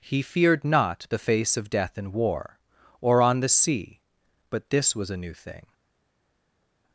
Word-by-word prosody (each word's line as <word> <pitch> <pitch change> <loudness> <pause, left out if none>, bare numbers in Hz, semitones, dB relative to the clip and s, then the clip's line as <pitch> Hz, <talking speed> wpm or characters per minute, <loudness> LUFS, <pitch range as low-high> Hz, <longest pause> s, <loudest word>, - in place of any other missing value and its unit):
He 135 0 -3
feared 165 +1 +2
not 150 0 0
the 115 - -3
face 110 -1 0
of 110 -4 -8
Death 100 -3 -3
in 100 -2 -10
war, 110 +1 -4 0.4
or 120 0 +4
on 125 +1 +3
the 135 - -1
sea, - - +3 0.5
but - - -8
this 140 -2 +3
was 100 -2 -7
a 95 -2 -8
new 85 -2 -12
thing. - - -18
120 Hz, 165 wpm, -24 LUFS, 105-135 Hz, 0.5 s, or